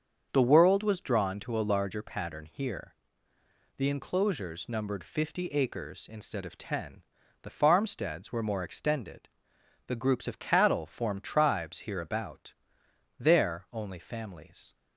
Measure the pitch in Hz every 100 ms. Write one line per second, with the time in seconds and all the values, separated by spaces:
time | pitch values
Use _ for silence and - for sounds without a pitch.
0 | _ _ _ 135 123 151 180 196 208 196
1 | - 117 95 98 - 110 104 98 98 107
2 | - 104 85 78 80 - 135 90 - _
3 | _ _ _ _ _ _ _ - 139 143
4 | - 180 208 151 90 85 - 110 104 101
5 | - - 156 - 180 147 131 92 76 -
6 | - 110 - 101 90 - - 143 78 76
7 | _ _ _ _ - - 147 180 214 -
8 | 92 78 - 117 107 98 87 - 151 151
9 | 87 76 _ _ _ _ _ _ - 120
10 | 131 127 - - - 175 202 101 80 -
11 | 117 98 - 151 151 95 82 - - 95
12 | 82 110 95 67 - _ _ _ _ _
13 | _ _ 127 165 95 85 - 113 104 90
14 | - 113 110 85 82 - - _ _